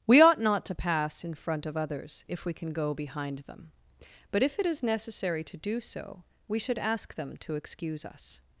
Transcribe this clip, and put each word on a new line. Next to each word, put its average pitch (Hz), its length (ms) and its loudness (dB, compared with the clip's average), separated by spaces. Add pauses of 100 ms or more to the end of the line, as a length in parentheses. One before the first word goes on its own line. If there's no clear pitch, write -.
We 262 140 12
ought 320 200 8
not 214 240 2
to 175 100 -4
pass 156 500 0
in 170 100 -6
front 151 320 -4
of 151 100 -4
others 156 520 -4
if - 180 -6
we 170 80 -2
can 160 180 -6
go 151 220 -2
behind 143 460 -6
them; - 320 -16 (600)
but 202 100 4
if 277 160 2
it 392 80 0
is 330 160 -2
necessary 214 640 -2
to - 120 -12
do 214 240 -2
so, - 420 -8 (260)
we 220 100 0
should 240 200 0
ask - 360 -2
them 143 240 -6
to - 160 -6
excuse 156 500 -4
us. - 360 -12 (200)